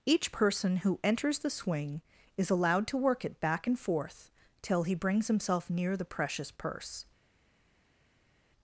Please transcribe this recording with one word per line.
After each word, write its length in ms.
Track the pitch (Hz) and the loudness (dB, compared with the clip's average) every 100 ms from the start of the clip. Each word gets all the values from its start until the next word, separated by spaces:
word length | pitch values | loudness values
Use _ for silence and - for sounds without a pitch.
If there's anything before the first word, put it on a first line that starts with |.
Each 260 | - 320 - | 4 2 2
person 460 | - 208 - 190 185 | 2 2 2 0 2
who 220 | 196 - | 0 0
enters 360 | 202 226 294 285 | 0 2 0 0
the 120 | 302 | -4
swing 500 | - - 151 147 147 _ - _ | -4 -4 -2 -4 -8 _ -20 _
is 140 | - 190 | -4 2
allowed 380 | 185 175 180 220 | 4 4 4 2
to 100 | 269 | 2
work 260 | 262 247 | 2 2
it 160 | - - | -4 -2
back 280 | 160 165 - | 0 0 0
and 100 | 247 | -2
forth 540 | - 160 - - - _ _ _ | 0 0 -2 -12 -20 _ _ _
till 200 | - 180 | 0 0
he 120 | 170 | 2
brings 320 | 180 190 202 220 | 0 2 2 2
himself 420 | 214 - 180 - | 0 2 -2 0
near 300 | 175 180 190 | -2 0 -2
the 80 | 175 | -4
precious 460 | - 143 - 143 | -4 -4 -4 -8
purse. 540 | - 160 - - - - _ _ _ _ _ _ _ _ _ _ _ _ _ _ _ | -8 -8 -8 -12 -14 -16 _ _ _ _ _ _ _ _ _ _ _ _ _ _ _